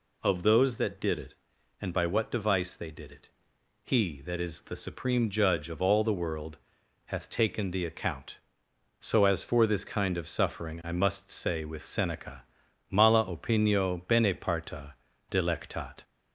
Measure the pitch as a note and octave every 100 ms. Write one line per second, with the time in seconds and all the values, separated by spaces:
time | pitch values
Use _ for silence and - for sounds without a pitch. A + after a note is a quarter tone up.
0 | _ _ G#2 F#2 G2 A2+ C3+ A2 A2 -
1 | G2+ D#2 C#2 - _ _ _ _ G2 F2+
2 | F2 G2+ A2 A#2 G#2 F#2+ F2+ - E2 D#2
3 | D2 D2 - _ _ _ _ _ - B2+
4 | F#2+ C#2+ C#2 F2 F2 D#2 - F2+ - -
5 | B2+ B2 A2+ G2+ G2 E2+ D#2 D#2+ F#2 G#2+
6 | A2 F#2+ E2+ D#2 D#2 - _ _ _ _
7 | - F#2 - - A2 - G2 F2+ E2+ -
8 | F#2+ C#2 - - _ _ _ _ _ _
9 | - A2 G2+ F#2+ - A#2+ A2 G2+ - G#2+
10 | G2 E2+ D#2+ - F#2 - E2 E2 E2+ F2
11 | G2 - - - G2+ E2 D#2 D#2 - -
12 | F2+ D#2 - C#2 - _ _ _ _ G2
13 | A2 A2+ F#2+ E2+ - A2 G#2+ G2+ F#2+ F2+
14 | - A#2 G#2+ F2 - E2+ - D2 C#2+ -
15 | _ _ _ F#2+ F2 D#2+ - - C#2 -
16 | - _ _